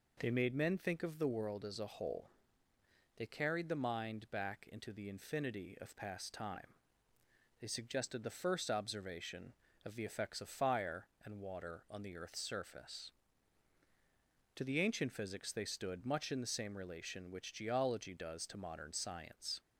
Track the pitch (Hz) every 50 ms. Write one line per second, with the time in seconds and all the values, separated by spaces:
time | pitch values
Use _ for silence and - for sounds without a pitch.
0 | _ _ _ - - 123 120 123 123 123 123 143 151 170 190 185 - 185 170 165
1 | - 165 156 156 156 139 117 113 107 107 104 104 101 104 98 110 104 101 - -
2 | 98 76 53 50 - - - _ _ _ _ _ _ _ _ _ _ _ _ -
3 | _ _ _ - 113 - - - 151 151 165 170 170 160 165 147 127 120 117 113
4 | 113 110 110 107 - _ - 104 98 98 104 - - - - 113 - 117 101 107
5 | 101 101 98 95 - - - 151 147 131 107 101 87 87 - - - - - -
6 | - 101 92 92 - - - - 113 104 90 - - - - _ _ _ _ _
7 | _ _ _ _ _ _ _ _ _ _ _ _ - 110 - - 113 - - 135
8 | 120 - - 120 110 113 - - - 180 185 175 - - 113 107 101 113 110 104
9 | 95 95 87 85 - - - 87 92 92 - _ _ _ _ _ - 113 104 117
10 | 107 104 - - 107 - - - 104 - - - 139 135 127 113 98 87 80 92
11 | - _ _ _ - 110 104 101 98 95 92 90 85 85 82 - - _ 104 101
12 | 101 101 87 85 85 - - - - - 117 101 85 - - 62 - - - -
13 | - - _ _ _ _ _ _ _ _ _ _ _ _ _ _ _ _ _ _
14 | _ _ _ _ _ _ _ _ _ _ _ - 135 135 135 156 180 220 226 -
15 | 156 123 - - 107 95 98 92 - - - 113 101 - - - 104 92 92 90
16 | 101 123 143 156 - - 147 131 123 - - - 110 101 101 98 92 90 85 85
17 | - - - 95 90 90 92 92 - - - - 107 110 120 131 131 131 117 104
18 | - 101 92 82 87 80 80 85 - - - 104 92 85 82 80 78 73 - -
19 | - 101 90 85 78 - - _ - - - - _ _ _